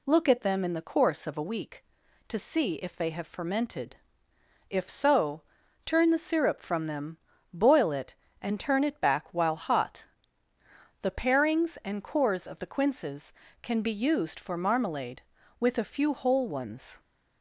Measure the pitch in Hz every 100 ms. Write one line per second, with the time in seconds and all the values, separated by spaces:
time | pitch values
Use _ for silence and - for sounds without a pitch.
0 | - 320 320 240 196 190 180 165 - 302
1 | 226 147 - 143 160 226 147 - _ _
2 | _ _ _ 214 - 320 247 160 180 -
3 | 165 160 160 - 170 208 240 151 117 -
4 | _ _ _ _ _ _ _ 190 - -
5 | 277 269 151 151 _ _ _ _ - 320
6 | 330 330 - 330 240 - - 170 156 147
7 | 151 165 _ _ _ 170 220 302 185 143
8 | 127 _ _ _ 196 208 - 269 294 -
9 | 147 143 - 170 165 160 - 220 - -
10 | - _ _ _ _ _ _ - - _
11 | 196 - 247 269 302 320 330 - 190 202
12 | - 311 247 185 - - 175 - 277 262
13 | 147 143 - - - _ - 226 214 202
14 | 262 311 165 - - 175 190 247 214 147
15 | 123 127 _ _ _ _ 240 240 208 -
16 | 294 269 254 269 240 143 123 113 - -
17 | _ _ _ _